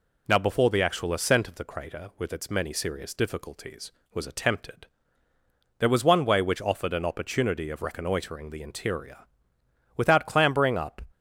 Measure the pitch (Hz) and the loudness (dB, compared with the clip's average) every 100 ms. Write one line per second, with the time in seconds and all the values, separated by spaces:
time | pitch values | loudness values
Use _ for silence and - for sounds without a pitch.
0 | _ _ - 104 98 - 123 101 90 - | _ _ 2 4 4 4 4 6 2 0
1 | 87 85 - 127 101 - - - - 80 | -4 -2 4 2 2 -8 -10 -10 -10 -14
2 | 92 _ 85 82 - 101 80 73 82 69 | -14 _ -8 -8 -4 -4 -2 -4 -6 -6
3 | 69 - 113 - - 73 - - - _ | -12 -4 -4 -4 -10 -14 -16 -14 -18 _
4 | _ - 78 - 131 104 - - - _ | _ -8 -8 -2 0 0 -8 -20 -20 _
5 | _ _ _ _ _ _ _ _ 117 123 | _ _ _ _ _ _ _ _ 2 4
6 | 135 175 120 98 92 90 101 95 92 87 | 6 4 6 4 4 0 -2 -2 -2 0
7 | 85 - - - 123 82 78 76 80 - | -2 -4 -4 0 0 -2 -4 -6 -6 -4
8 | 85 92 - 78 76 78 76 - 113 82 | -2 -2 -2 -12 -10 -10 -12 -6 -4 -4
9 | - - _ _ _ _ _ _ _ - | -8 -20 _ _ _ _ _ _ _ -2
10 | 123 156 - 156 151 139 135 104 76 - | 4 4 4 2 4 4 2 0 -4 -10
11 | - _ | -20 _